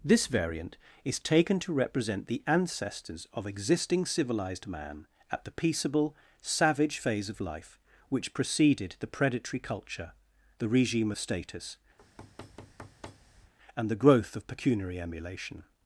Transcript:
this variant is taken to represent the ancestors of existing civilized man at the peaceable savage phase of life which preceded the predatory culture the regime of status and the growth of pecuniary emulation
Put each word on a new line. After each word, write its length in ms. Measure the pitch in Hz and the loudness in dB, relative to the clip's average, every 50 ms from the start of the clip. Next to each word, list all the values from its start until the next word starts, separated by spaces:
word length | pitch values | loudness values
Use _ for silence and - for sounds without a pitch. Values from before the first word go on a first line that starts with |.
| - | 6
this 220 | 143 220 233 - | 6 4 4 4
variant 520 | - 131 104 85 82 82 80 85 - - _ _ - - - _ | 2 0 0 0 0 -4 -6 -8 -10 -12 _ _ -20 -20 -8 _
is 140 | 135 123 - | -6 -6 -4
taken 400 | _ - 160 160 165 - 196 185 | _ 4 6 6 6 6 2 0
to 140 | - - 165 | 0 -2 0
represent 520 | 135 123 - - 135 110 107 101 98 - | 0 0 0 -2 -4 -2 -2 -4 -4 -4
the 160 | - - - - | -4 -6 -4 0
ancestors 800 | - 151 180 185 170 - - - 101 - - - - 85 82 - _ - | 2 2 2 2 0 -4 -6 -6 -6 -8 -10 -12 -12 -14 -14 -14 _ -10
of 120 | - 101 | -8 -8
existing 640 | 104 98 101 98 117 175 170 - - 175 180 180 | -8 -8 -6 0 0 2 2 2 0 0 0 0
civilized 580 | - - - 151 120 117 107 95 92 92 - - | -2 -2 -2 -2 0 -2 -2 -2 -4 -6 -8 -8
man 400 | 104 87 78 76 73 76 76 - _ _ _ _ _ | -10 -8 -8 -8 -10 -12 -14 -16 _ _ _ _ _
at 140 | - - _ | -8 -8 _
the 60 | - | -10
peaceable 640 | - - - 165 151 - - 147 135 151 151 151 - _ _ _ _ _ | -8 -2 -2 -2 -2 -2 -4 0 0 0 0 0 -4 _ _ _ _ _
savage 560 | - - - - 170 156 151 143 151 151 - | -8 -6 2 4 4 4 4 4 0 0 0
phase 320 | - - 131 110 104 101 101 | -2 -2 -2 -2 0 -4 -6
of 100 | 104 - | -6 -6
life 400 | 104 85 76 82 - - - _ _ _ _ _ _ _ | -6 -6 -6 -10 -12 -16 -20 _ _ _ _ _ _ _
which 240 | 135 123 - - _ | -4 -2 -2 -4 _
preceded 600 | - 135 - - - 156 147 135 - 98 90 - _ | -4 -2 -2 2 4 4 4 4 2 -2 -10 -8 _
the 80 | - | -10
predatory 520 | - - - 143 135 120 117 - - - 123 | -10 -2 0 0 0 0 -4 -6 -6 -8 -8
culture 540 | - - 117 98 - - - - 87 82 - _ _ _ _ _ _ _ _ | -6 -6 -8 -8 -8 -12 -12 -12 -12 -14 -16 _ _ _ _ _ _ _ _
the 120 | _ 120 107 | _ -2 4
regime 420 | 113 131 127 110 117 113 110 107 | 4 4 4 4 2 2 2 0
of 100 | 101 - | 0 -4
status 560 | - - 113 87 85 - - 87 - - - _ _ _ _ _ - _ _ - - - - - - - - - - - - - - - - _ - - - - - _ _ - - _ _ _ - - _ | -4 -4 -4 -4 -4 -8 -12 -12 -12 -12 -14 _ _ _ _ _ -20 _ _ -20 -20 -18 -18 -20 -20 -20 -20 -20 -20 -20 -20 -20 -20 -20 -18 _ -18 -18 -18 -20 -20 _ _ -20 -20 _ _ _ -20 -10 _
and 120 | - 113 104 | -4 -2 -2
the 120 | 113 101 | 0 8
growth 360 | 117 143 139 120 104 - - | 10 10 10 10 6 0 -8
of 100 | 110 - | -12 -10
pecuniary 540 | - 120 - - 143 120 104 95 90 90 90 | -10 -10 0 2 2 2 2 0 -4 -6 -6
emulation 640 | 85 85 82 80 82 87 95 95 - - - 85 85 _ _ _ _ | -6 -6 -8 -8 -8 -10 -10 -10 -10 -12 -12 -14 -18 _ _ _ _